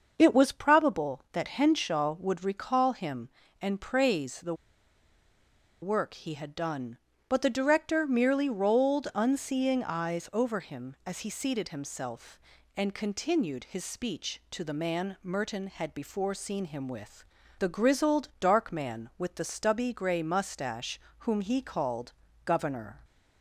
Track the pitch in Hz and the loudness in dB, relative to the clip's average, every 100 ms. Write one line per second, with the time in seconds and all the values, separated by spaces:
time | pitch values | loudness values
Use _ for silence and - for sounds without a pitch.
0 | _ - 311 220 269 - - 302 311 185 | _ 6 8 10 6 4 6 6 6 0
1 | 147 127 _ 175 156 - 302 311 - 156 | -4 -6 _ -6 -4 2 4 4 2 0
2 | 147 165 185 180 190 196 - 254 262 240 | 0 0 -2 -2 -2 -4 0 2 2 0
3 | 160 127 117 _ _ _ 196 196 - 262 | -6 -6 -10 _ _ _ -4 -4 -2 2
4 | 269 175 143 - 175 165 _ _ _ _ | 2 2 -4 -8 -8 -8 _ _ _ _
5 | _ _ _ _ _ _ _ _ 180 214 | _ _ _ _ _ _ _ _ -2 -2
6 | 147 - 170 143 147 147 165 143 123 120 | -2 -8 -10 -10 -10 -6 -4 -4 -8 -12
7 | _ _ _ 262 277 247 269 311 - 320 | _ _ _ 0 2 2 2 2 2 -2
8 | 302 240 254 277 285 196 196 233 269 285 | 2 2 4 2 0 0 4 4 4 2
9 | - 202 233 269 - 262 262 262 - 165 | -2 0 2 0 -2 0 2 0 -2 -2
10 | 170 170 - 214 247 208 - 131 127 131 | -2 -4 -4 -2 -2 -2 -6 -12 -12 -12
11 | - 180 220 - 277 240 175 143 143 - | -10 -8 -8 -4 -2 -2 -4 -8 -8 -8
12 | 123 117 - - - - _ - 202 196 | -8 -8 -16 -20 -20 -20 _ -4 -4 -2
13 | 208 196 - 339 175 127 - 190 - - | -6 -4 0 0 0 -4 -8 -8 -8 -6
14 | 240 160 - - _ - 156 151 165 165 | -6 -6 -8 -12 _ -8 -6 -2 -2 -2
15 | 196 190 185 196 214 196 190 - 131 - | -4 -8 -6 -4 -4 -6 -8 -8 -8 -8
16 | 143 202 196 196 - 202 180 147 135 117 | -8 -4 -4 -4 -6 -6 -4 -6 -6 -8
17 | 104 - - _ - - 185 - 240 277 | -12 -20 -20 _ -20 -2 -2 4 4 4
18 | 302 302 - - 180 214 - 165 131 113 | 2 2 -2 0 4 4 4 -6 -4 -6
19 | 113 - 180 - 165 - 214 214 247 226 | -10 -8 -8 -4 -8 -2 0 0 -2 -2
20 | 185 175 156 185 190 - 131 113 - - | -2 0 0 -2 -2 -6 -6 -6 -8 -12
21 | - - - 208 190 262 - 185 135 120 | -16 -8 -2 -2 0 -2 -2 -2 -2 -4
22 | 123 _ _ _ - 170 156 127 107 - | -8 _ _ _ -2 0 0 -6 -10 -16
23 | - _ _ _ | -20 _ _ _